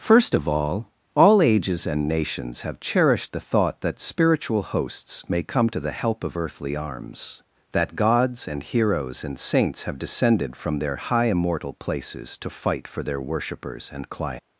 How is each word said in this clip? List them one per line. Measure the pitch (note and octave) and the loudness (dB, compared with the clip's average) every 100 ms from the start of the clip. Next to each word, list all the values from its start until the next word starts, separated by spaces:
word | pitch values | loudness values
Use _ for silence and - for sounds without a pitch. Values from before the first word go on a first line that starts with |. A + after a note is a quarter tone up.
First | - A3+ - | 8 6 8
of | G#2 D2+ | 0 2
all, | D2+ D2 F2+ A2+ _ _ | 0 0 -2 -6 _ _
all | - F3 G#3+ | 6 8 8
ages | C#3+ A2 - E2+ E2+ | 6 4 2 -2 0
and | D2+ D2+ | 0 2
nations | D#2+ D#2 - B1 A#1+ | 0 0 -4 -8 -8
have | - - | -8 -8
cherished | - F#3+ D#3 A#2 - | -2 2 4 2 -2
the | D#2+ | -10
thought | - A2 F2 - | 0 2 2 0
that | F2 - | -6 -4
spiritual | - - E3 D#3+ - A2 | -6 2 2 2 0 -2
hosts | F#2 F2+ C2 - - - - | 0 -2 -2 -8 -12 -14 -4
may | F2 | -4
come | D#2 C3+ A#2 | 0 0 0
to | F2+ | 0
the | C#2+ | -4
help | - A#2 A2+ | -2 -4 -2
of | D#2 E2+ | -4 -4
earthly | D#2+ - C#2+ D2 | -6 -6 -6 -4
arms, | D2+ B1 A1+ - - - _ _ _ | -6 -8 -10 -12 -14 -16 _ _ _
that | F#2 E2 E2 | -2 -2 0
gods | A2 A#2 B2+ A#2+ - | 2 4 0 -4 -6
and | D2 | -6
heroes | - A#2 G#2+ E2+ C2 B1+ | -2 0 2 0 -2 -6
and | C#2+ C2+ | -8 -6
saints | - C#3 F#2 - | 0 2 2 -2
have | - C#2 | -8 -6
descended | E2+ - A#2+ G#2+ C#2 | -6 0 4 4 0
from | - E2+ D2+ | -4 -4 -2
their | D2 C2+ | -2 -4
high | - A#2+ A#2+ | -2 0 2
immortal | F2+ F2 E2 C#2+ | 2 0 -2 -4
places | - - D2+ - B1+ A#1 - | -8 -4 -4 -6 -12 -12 -10
to | F#2 | -10
fight | - G2+ D2 - | -4 -2 -2 -6
for | - | -8
their | D2 C#2 | -4 -4
worshippers | C2+ D#2 - - D2 A1+ - | -4 -4 -4 -8 -10 -10 -10
and | C#2 - | -10 -10
clients. | - D2 B1 _ | -6 -6 -6 _